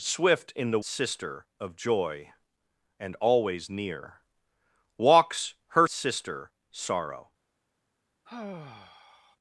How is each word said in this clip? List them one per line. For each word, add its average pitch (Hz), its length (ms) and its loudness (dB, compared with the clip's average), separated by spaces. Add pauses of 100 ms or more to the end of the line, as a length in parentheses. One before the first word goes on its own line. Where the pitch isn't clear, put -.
Swift - 540 2
in 123 160 0
the 110 120 4
sister 76 640 -6 (140)
of 92 160 -10
Joy, 85 540 -2 (720)
and 95 200 -8
always 104 500 2
near, 98 440 -8 (840)
Walks 160 560 4 (140)
her 165 200 4
sister - 640 -6 (180)
Sorrow. 76 580 -6 (2250)